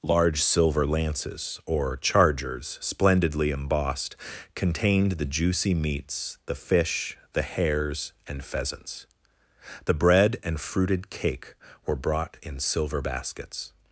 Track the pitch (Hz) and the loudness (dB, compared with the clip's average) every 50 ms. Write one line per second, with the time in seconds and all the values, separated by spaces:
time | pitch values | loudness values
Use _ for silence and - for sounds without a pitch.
0 | - - 85 85 85 85 78 73 - - - 82 82 80 76 76 71 71 76 80 | 2 4 4 6 4 4 4 2 2 4 4 4 4 4 4 2 2 2 2 0
1 | 80 78 73 - - - - - - - - - _ - 80 76 69 65 65 65 | 0 0 -2 -4 -6 -6 -8 -8 -8 -10 -10 -10 _ -2 -2 0 0 -2 -4 -2
2 | - - - 104 92 78 71 65 67 65 64 62 - - - - - - - - | -4 2 6 6 6 6 4 0 -6 -8 -8 -8 -8 -10 -10 -6 -6 -6 -2 2
3 | 98 95 92 92 87 80 76 76 76 76 71 69 69 69 73 73 71 67 67 - | 4 4 6 4 2 2 0 0 0 0 0 -2 -2 0 0 0 0 -2 -4 -4
4 | - - - - - - - - - _ _ - 98 90 85 - - 104 101 98 | -8 -10 -10 -14 -14 -14 -14 -14 -16 _ _ -2 0 0 0 2 2 2 2 4
5 | 98 98 92 78 76 69 69 80 85 90 90 - - 101 90 80 78 76 73 69 | 2 2 0 -2 -4 -4 -2 0 0 2 2 2 0 0 0 0 0 -2 -2 -4
6 | - - - - - - - _ _ - 69 - - - - 87 82 - - - | -6 -6 -6 -6 -6 -8 -10 _ _ -8 -8 -8 0 2 4 4 4 2 -2 -4
7 | - - - - _ _ - 78 73 - - - 87 78 76 76 76 76 71 - | -6 -8 -10 -14 _ _ -4 -4 -4 -2 -2 0 0 0 0 0 -2 -2 -4 -6
8 | - - _ _ _ - 71 69 71 - - 69 65 - - - - - - - | -8 -10 _ _ _ -10 -10 -10 -8 -6 -6 -4 -4 -4 -8 -8 -14 -14 -14 -14
9 | - _ _ _ _ _ _ _ _ _ _ _ - - - - - - 85 76 | -16 _ _ _ _ _ _ _ _ _ _ _ -20 -18 -18 -8 -2 -2 0 4
10 | 87 87 87 95 101 110 113 - - 85 80 76 - - - 98 95 92 98 90 | 6 6 8 8 6 6 2 -2 -4 -4 -4 -4 -4 -4 0 0 2 2 2 -2
11 | 90 _ - - - 82 64 62 - - - _ - - - _ _ - 76 69 | -2 _ -10 -4 -2 -2 -2 -4 -10 -18 -20 _ -20 -20 -20 _ _ -4 -4 -2
12 | 69 80 78 78 80 - - - - 78 69 67 - - - 85 78 71 76 71 | 0 0 0 0 -2 -4 -8 -14 -12 -10 -6 -4 -2 0 0 0 -2 0 -2 -2
13 | 69 69 65 64 - - - - - - - - - - _ _ _ _ | -2 -2 -4 -4 -6 -8 -10 -10 -12 -10 -10 -10 -10 -12 _ _ _ _